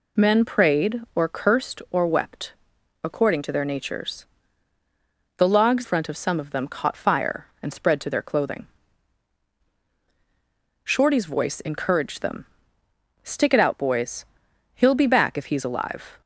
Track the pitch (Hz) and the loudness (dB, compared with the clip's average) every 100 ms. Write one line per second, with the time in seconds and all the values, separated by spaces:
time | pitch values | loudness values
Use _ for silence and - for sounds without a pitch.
0 | _ - 208 220 226 - 170 147 202 233 | _ 2 4 4 2 4 4 4 0 -4
1 | 226 - 165 - - 247 - - - 180 | -6 -2 -2 0 2 2 -2 -16 -4 0
2 | 175 156 - - - _ _ _ _ _ | 2 0 -2 -12 -18 _ _ _ _ _
3 | 160 - 226 160 143 147 143 139 - - | -12 0 2 2 -2 -2 -2 -4 -6 -8
4 | - - - _ _ _ _ _ _ _ | -8 -12 -20 _ _ _ _ _ _ _
5 | _ _ _ - 180 208 226 247 240 170 | _ _ _ 0 2 4 4 0 0 -4
6 | 156 147 - 170 147 139 135 - 151 - | -2 -6 -2 -4 -4 -6 -6 -4 -4 -2
7 | - 151 - - - _ 151 - 180 147 | 0 0 -2 -6 -14 _ -12 -2 0 0
8 | 147 123 - 151 139 - 151 _ _ _ | -2 -4 -2 -4 -2 -8 -14 _ _ _
9 | _ _ _ _ _ _ _ _ _ _ | _ _ _ _ _ _ _ _ _ _
10 | _ _ _ _ _ _ _ _ - - | _ _ _ _ _ _ _ _ -6 2
11 | 285 277 165 139 139 - 151 151 - 175 | 2 2 -2 -2 -2 -4 -8 -6 0 0
12 | 139 - - - - _ _ _ _ _ | -2 -6 -6 -8 -16 _ _ _ _ _
13 | _ _ - - 294 240 160 - 135 120 | _ _ -16 0 2 4 2 0 -2 -2
14 | 123 - - _ _ _ _ _ 254 269 | -4 -10 -18 _ _ _ _ _ 4 4
15 | 277 240 147 147 - 143 127 123 - - | 4 4 2 -2 -4 -4 -2 -6 -6 -10
16 | - - | -14 -20